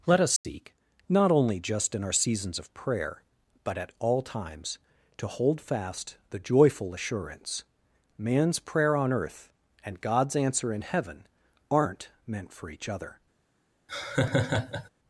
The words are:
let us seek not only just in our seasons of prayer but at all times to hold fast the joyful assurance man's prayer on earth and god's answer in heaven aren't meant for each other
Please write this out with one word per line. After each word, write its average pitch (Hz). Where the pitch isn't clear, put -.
let 175
us 165
seek -
not 190
only 120
just 104
in 101
our 95
seasons 98
of -
prayer 85
but 98
at 90
all 123
times 82
to 110
hold 143
fast -
the 101
joyful 120
assurance -
man's 135
prayer 151
on 135
earth -
and 98
god's 127
answer 131
in 104
heaven 107
aren't 143
meant 101
for 85
each -
other -